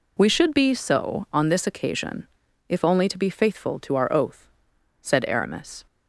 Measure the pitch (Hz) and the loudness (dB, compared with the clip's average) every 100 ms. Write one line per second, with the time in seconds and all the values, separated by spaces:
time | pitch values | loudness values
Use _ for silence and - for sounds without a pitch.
0 | _ - 208 - 330 285 269 254 - 139 | _ 2 2 4 2 4 2 0 0 0
1 | - - 202 147 156 180 - - - - | 0 -6 -2 0 2 2 0 -4 -4 -4
2 | - - - _ _ _ _ 175 160 185 | -8 -10 -14 _ _ _ _ 0 2 2
3 | 190 185 196 - 220 - - 139 - 135 | 0 -2 -4 0 -2 0 -8 -8 -4 0
4 | 127 156 123 - _ _ _ _ _ _ | 2 0 0 -6 _ _ _ _ _ _
5 | - 135 - 113 73 76 - - _ _ | -2 0 0 -4 -4 -10 -14 -20 _ _